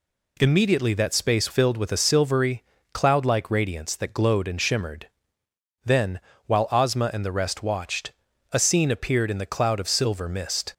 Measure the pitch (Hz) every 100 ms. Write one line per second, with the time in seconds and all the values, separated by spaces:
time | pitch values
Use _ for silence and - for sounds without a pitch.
0 | _ _ _ _ 135 160 214 165 120 104
1 | 107 - - 113 - - 127 113 104 98
2 | - 151 143 135 127 127 _ _ _ -
3 | 139 143 131 113 - 107 101 82 80 -
4 | 98 - 113 107 92 87 - 120 82 76
5 | - _ _ _ _ _ _ _ 117 131
6 | 101 92 _ _ - 107 110 117 131 123
7 | 117 107 98 95 92 - 107 101 87 -
8 | - _ _ _ _ 131 - 175 151 117
9 | - 127 110 98 98 - 117 107 92 -
10 | 123 95 87 92 85 - -